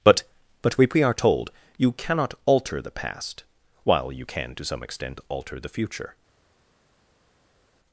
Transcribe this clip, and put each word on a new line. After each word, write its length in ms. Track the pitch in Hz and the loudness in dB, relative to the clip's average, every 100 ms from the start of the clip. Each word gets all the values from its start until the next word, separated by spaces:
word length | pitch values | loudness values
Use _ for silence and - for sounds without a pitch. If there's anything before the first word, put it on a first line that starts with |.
But/ 200 | 104 101 - _ _ _ | 8 6 0 _ _ _
but 140 | 120 - | -2 4
we 100 | 127 | 4
we 160 | 160 | 4
are 120 | 135 | 2
told," 360 | 113 113 69 58 - _ - | 4 2 2 -2 -14 _ 0
you 160 | 127 | 0
cannot 420 | - - 165 135 - | 0 -4 -2 -2 -2
alter 360 | - 135 - 73 | 2 2 2 -8
the 100 | 64 | -8
past, 520 | - 60 - - - _ _ _ _ | -10 -10 -10 -12 -14 _ _ _ _
while 300 | - 82 64 | 2 2 2
you 140 | 65 | -10
can 300 | 62 - 62 | -8 -8 -8
to 100 | - | -10
some 180 | 73 60 | -8 -8
extent 380 | 62 - 65 69 _ | -10 -10 -10 -10 _
alter 300 | 67 - 67 | -10 -8 -12
the 100 | 58 | -10
future." 480 | - 110 - - - _ _ _ _ _ _ _ _ _ _ _ _ _ _ _ _ _ | -6 -6 -6 -14 -14 _ _ _ _ _ _ _ _ _ _ _ _ _ _ _ _ _